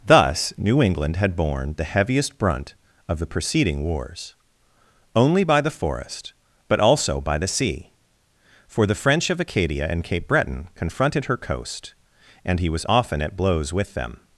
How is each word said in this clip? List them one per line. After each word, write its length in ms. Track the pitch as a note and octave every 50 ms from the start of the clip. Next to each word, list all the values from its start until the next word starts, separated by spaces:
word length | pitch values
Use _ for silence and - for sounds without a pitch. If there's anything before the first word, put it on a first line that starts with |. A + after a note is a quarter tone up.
| -
Thus 480 | - D3+ D3 E2 C2+ - - - - -
New 240 | - F#2+ G2+ A#2+ D3+
England 360 | C3+ F#2+ F2 D2 D2 D2+ E2+
had 180 | F2 G2+ G2 E2+
borne 400 | F2 E2 D2+ C#2+ C2+ C2 D2 D2+
the 80 | - D#2+
heaviest 540 | - - G2+ G2 A2+ B2+ C#3 C#3 - -
brunt 360 | _ G#2+ F#2+ C#2 C2 C#2 - - _ _ _ _ _ _
of 120 | - E2+ D#2
the 80 | -
preceding 560 | - - F2+ E2 - - D#3+ C#3 F2+ C#2+ C#2+ D2
wars, 520 | E2+ E2 C#2+ B1 - - - - - _ _ _ _ _ _ _ _ _ _ _ _ _ _ _ _ _
only 280 | A2+ B2 D3 E3+ G3 G3
by 180 | D#3+ D3 D3
the 100 | C#3 D3+
forest, 640 | - - - D#2 C2 B1 - - - - - - _ _ _ _ _ _ _
but 120 | _ G#2+ -
also 420 | G#2 A2+ D3 - - - C#2+ C#2
by 160 | C#2 D#2 D2
the 100 | D2+ F2
sea; 440 | F#2+ - - C3+ G2+ C2+ - - _ _ _ _ _ _ _ _ _ _ _ _ _ _ _ _
for 180 | _ - - G#2+
the 100 | G2 G#2+
French 340 | - - C#3+ C#3+ E3+ - -
of 100 | F3+ E3+
Acadia 480 | F3 - - A2 F2 D#2 D2 C#2+ D2
and 160 | - E2 E2+ E2+
Cape 240 | - F#2+ F2 -
Breton 420 | - C#3 D#3 - - C2 B1+ D#2+ - _
confronted 500 | - - E2 - - C3 D3+ - D#3 C3
her 120 | - B2+
coast, 560 | - - - D#2 B1 - - - - - - _ _ _ _ _ _ _ _ _ _ _
and 160 | - F#2 F2
he 100 | F2+ E2
was 160 | D#2 D#2+ -
often 340 | - G#2+ B2 A#2 - - D2
at 140 | D2+ - -
blows 380 | F#2 F#2 F#2+ F2 D#2 D2+ C#2 E2
with 200 | F#2+ G2+ - -
them. 280 | - A#1+ A#1 A#1 - _ _ _